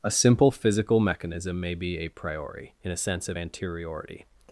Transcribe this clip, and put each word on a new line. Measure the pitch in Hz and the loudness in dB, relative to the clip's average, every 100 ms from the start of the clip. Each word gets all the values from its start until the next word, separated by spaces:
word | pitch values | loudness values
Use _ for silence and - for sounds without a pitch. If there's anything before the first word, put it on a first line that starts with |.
A | 104 | 0
simple | - 123 120 139 | 6 6 8 6
physical | - 110 104 104 113 | 4 0 2 4 4
mechanism | 101 85 85 85 90 90 | 4 0 -6 -6 -6 -4
may | 87 | -4
be | 87 90 82 | -4 -4 -4
a | 82 | -8
priori, | - 85 78 73 - - _ | -8 -8 -6 -8 -12 -16 _
in | 92 | -6
a | 85 | -4
sense | - 87 - | -2 -4 -4
of | 87 | -6
anteriority. | 82 - 92 85 85 78 - 50 - _ - | -8 -6 -6 -6 -8 -10 -10 -16 -18 _ -20